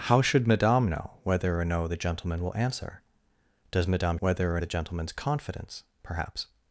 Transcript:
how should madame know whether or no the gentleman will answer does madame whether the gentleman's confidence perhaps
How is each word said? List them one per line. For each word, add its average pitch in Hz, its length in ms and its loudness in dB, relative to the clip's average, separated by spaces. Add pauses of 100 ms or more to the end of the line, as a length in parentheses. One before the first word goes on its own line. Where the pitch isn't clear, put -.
how 127 180 6
should 123 240 4
madame 113 420 4
know - 320 -6
whether 90 400 0
or 85 40 0
no 85 220 0
the 85 80 -2
gentleman 85 460 -4
will 90 160 -4
answer - 460 -4 (680)
does 90 180 2
madame 85 300 2
whether 90 420 0
the 82 60 -2
gentleman's 82 480 -6
confidence - 680 -6 (180)
perhaps - 460 -8 (220)